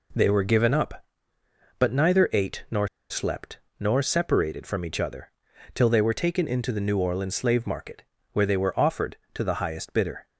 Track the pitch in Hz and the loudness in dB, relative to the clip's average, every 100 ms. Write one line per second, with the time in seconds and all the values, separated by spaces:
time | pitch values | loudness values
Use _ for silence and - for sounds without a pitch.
0 | _ 117 101 101 98 110 117 147 - - | _ 0 2 2 2 2 4 2 -2 -8
1 | _ _ _ _ _ _ _ _ 127 131 | _ _ _ _ _ _ _ _ 0 2
2 | 160 185 185 104 95 - - 107 101 _ | 2 4 4 2 -2 -6 -4 -2 -2 _
3 | _ - 92 - - - _ _ 104 127 | _ -4 -4 -4 -10 -20 _ _ 0 0
4 | 135 170 175 113 78 73 - 98 87 - | 0 -2 2 2 0 -4 -6 -4 -4 -4
5 | 80 67 - _ _ - - - 120 113 | -4 -6 -16 _ _ -20 -18 0 4 4
6 | 110 113 175 175 151 123 123 107 101 101 | 2 0 0 0 -2 -2 -2 -2 0 0
7 | 90 90 95 - 123 120 110 73 - - | 0 -2 -4 -2 0 0 0 -6 -8 -18
8 | _ _ _ 104 101 95 95 - 147 - | _ _ _ 0 2 2 0 2 0 0
9 | 78 - _ - 98 87 87 80 - 110 | -6 -6 _ -4 -2 -2 -4 -6 -4 -2
10 | 90 - _ | -2 -6 _